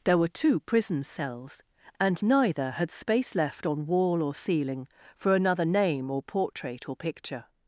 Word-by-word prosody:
There 180 -1 +5
were 170 0 +4
two 295 - +3
prison 215 -11 0
cells, 135 -2 -8 0.4
and 195 0 +2
neither 205 - +3
had 170 +5 -2
space 230 +6 -1
left 160 +1 -1
on 150 -1 -1
wall 175 0 +2
or 145 -1 -2
ceiling 135 -5 -2 0.3
for 195 -1 +3
another 185 -2 +3
name 165 -7 +2
or 135 0 -3
portrait 135 -11 -4
or 135 - -5
picture. 160 +3 -7
170 Hz, 165 wpm, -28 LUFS, 140-190 Hz, 0.4 s, There